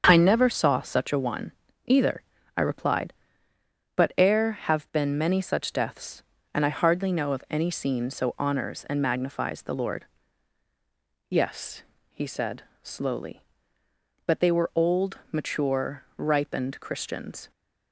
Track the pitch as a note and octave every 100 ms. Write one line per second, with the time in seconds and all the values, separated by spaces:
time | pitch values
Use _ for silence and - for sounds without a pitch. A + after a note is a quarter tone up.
0 | - E3+ F3 A3+ B3 - D3+ C3+ - B2+
1 | - C#3+ B2+ G#2 - _ _ _ - C4+
2 | D#3+ - _ _ _ - D3 - - G2
3 | - _ _ _ _ _ _ _ _ -
4 | F3 - F#3 G#3+ A3+ G#3 - D#3 - D#3
5 | C#3+ C#3+ D#3+ F#3 - D3 - - A#2+ -
6 | - - _ _ _ D3+ D3 C#3+ E3 F3
7 | F#3+ F3 C#3+ C3 - D3+ E3+ - C#3 B2+
8 | B2 - B2+ - C#3+ C#3 G#2 - - C#3+
9 | C3+ B2 C3 - A#2+ - - C#3 A#2 -
10 | - _ _ _ _ _ _ _ _ _
11 | _ _ _ F3 G2 - - - _ _
12 | _ - C#3+ - A2+ C3 - _ - -
13 | C#3 A#2+ - - _ _ _ _ _ _
14 | _ _ - D#3+ F3+ E3+ E3 - E3+ F3+
15 | F#3+ - _ D3+ - - C#3 C3+ C3+ C#3
16 | _ - D3+ D3 C#3+ - C3 - - -
17 | - - - - - _ _ _ _